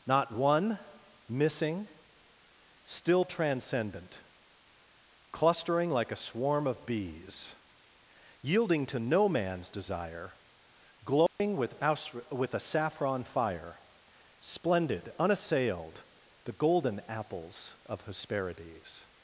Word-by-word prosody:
Not 130 -3 +3
one 150 - +4 0.5
missing, 155 - 0 1.0
still 180 +2 +3
transcendent, 130 - -2 1.1
Clustering 170 +1 +3
like 120 -5 +1
a - - -4
swarm 140 +4 0
of 125 - -3
bees. 95 -5 -5 0.8
Yielding 170 - +3
to 130 - -3
no 185 - +5
man's 95 - -2
desire, 85 -4 -7 0.7
Glowing 180 +8 +3
with 120 -3 -1 0.6
with 130 -2 -2
a - - +1
saffron 155 -5 0
fire, - - -3 0.6
Splendid, 170 -1 0
unassailed, 135 - +1 0.4
the - - -7
golden 150 - +2
Apples 105 -7 -7
of - - -8
Hesperides! 85 -5 -7
135 Hz, 90 wpm, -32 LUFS, 105-170 Hz, 1.1 s, no